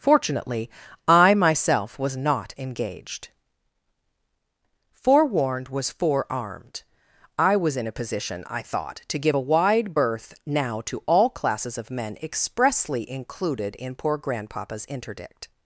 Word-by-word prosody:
Fortunately, 140 - +2 0.4
I 175 +4 +9
myself 155 - +2
was 135 -1 -2
not 135 -5 -1
engaged. 130 -3 -7 1.6
Forewarned 180 - +3
was 135 +1 -2
forearmed. 130 - -3 0.6
I 190 +2 +5
was 160 -8 0
in 120 - -3
a 110 - -5
position, 105 -6 -6
I - - -6
thought, - - -6
to 150 - -2
give 155 0 +2
a 140 - +1
wide 180 - +2
berth 115 -6 -1
now 135 -7 -2
to - - -7
all 200 +10 +5
classes 120 - -3
of 115 - -9
men 115 -5 -7
expressly 160 - 0
included 130 - -5
in 130 +1 -9
poor 150 +2 -2
grandpapa's 110 -4 -7
interdict. 120 -6 -11
135 Hz, 125 wpm, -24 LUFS, 120-160 Hz, 1.6 s, I